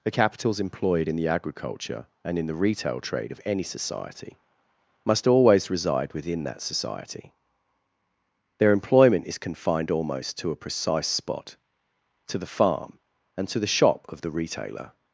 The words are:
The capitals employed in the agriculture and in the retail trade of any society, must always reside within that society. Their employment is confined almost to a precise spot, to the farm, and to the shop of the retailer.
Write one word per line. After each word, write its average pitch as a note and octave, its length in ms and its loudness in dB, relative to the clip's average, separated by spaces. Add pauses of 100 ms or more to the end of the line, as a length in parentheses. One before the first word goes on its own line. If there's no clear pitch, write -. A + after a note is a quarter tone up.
The A2 80 -2
capitals G#2+ 480 0
employed F2+ 500 0
in D#2+ 100 -2
the E2 100 0
agriculture D2 800 -6 (160)
and F2 140 -2
in E2 80 -2
the D#2+ 80 -4
retail E2 460 -2
trade B1 320 -6
of - 120 -14
any G2 200 -2
society, - 760 -10 (680)
must A2 240 2
always B2 420 8
reside D#2+ 440 -2
within D#2+ 300 -4
that B1+ 180 -8
society. - 720 -10 (1300)
Their G#2+ 120 6
employment A2+ 540 6
is - 120 -10
confined D#2+ 520 -4
almost D#2 480 -4
to E2+ 140 -4
a D2 40 -6
precise - 520 -4
spot, - 480 -6 (720)
to - 100 -6
the E2+ 80 -6
farm, - 520 0 (380)
and G2 120 -6
to A#2+ 120 -4
the G#2 140 -2
shop - 360 4
of D#2 120 -14
the E2 80 -6
retailer. A#1+ 600 -8 (220)